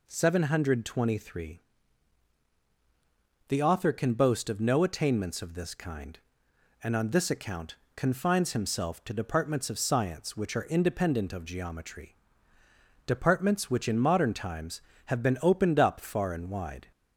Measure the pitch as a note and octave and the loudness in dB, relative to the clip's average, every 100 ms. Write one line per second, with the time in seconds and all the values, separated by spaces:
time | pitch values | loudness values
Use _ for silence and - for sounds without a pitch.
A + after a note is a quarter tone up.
0 | _ - E3 F3+ D3+ D#3+ C#3 B2 A2 - | _ 0 2 4 2 2 2 2 0 0
1 | A#2 G#2+ - F2 D#2+ E2 _ _ _ _ | 0 0 -6 -10 -10 -12 _ _ _ _
2 | _ _ _ _ _ _ _ _ _ _ | _ _ _ _ _ _ _ _ _ _
3 | _ _ _ _ _ C#3 D3+ F#3 E3+ - | _ _ _ _ _ 2 4 4 2 2
4 | C3 A2+ C3+ A2+ - G#2 A2+ C3 F3+ - | 0 4 4 4 -2 0 2 4 2 0
5 | D3 A#2 F2+ - F2 F2 E2+ - F2 D#2 | 0 2 -2 -6 -10 -10 -10 -10 -10 -10
6 | C#2 - _ _ _ _ _ _ A#2 A2+ | -12 -16 _ _ _ _ _ _ -4 -2
7 | A2 E3 F3 C#3+ - F2 E2 - _ - | 2 0 0 -4 -4 -8 -10 -16 _ -4
8 | C3+ B2+ F3 F#3 F3 A#2+ G2 - E2+ E2+ | -2 0 0 2 0 -2 -2 -2 -4 -6
9 | - G#2+ G#2+ D#3+ D3 D3+ - G#2+ - C3 | -6 -6 0 -2 0 -4 -4 -6 0 0
10 | F#2+ D#2 - - G#2 A#2+ - E3 F3 - | 0 -6 -10 -8 -4 -4 0 2 2 2
11 | F3 B2 F#2+ F#2 E2 F2+ F2 E2 - - | 0 2 -2 -6 -8 -8 -6 -8 -12 -14
12 | - _ _ _ _ _ _ _ _ _ | -18 _ _ _ _ _ _ _ _ _
13 | - B2 E3 F3+ G3 G3+ - B2 - A2+ | -4 2 4 4 2 0 0 0 2 2
14 | C3+ F#3 C3 G2+ F#2+ D#2+ D#2+ - _ - | 4 4 2 0 -6 -8 -8 -12 _ -20
15 | - B2 B2+ B2+ E3+ F#3 F#3 D3+ A2+ - | -4 0 2 4 4 4 4 6 4 2
16 | - G#2+ F#2+ E2+ F2 G2 D#2+ C2 - _ | -6 -2 -2 -4 -6 -6 -6 -10 -16 _
17 | _ | _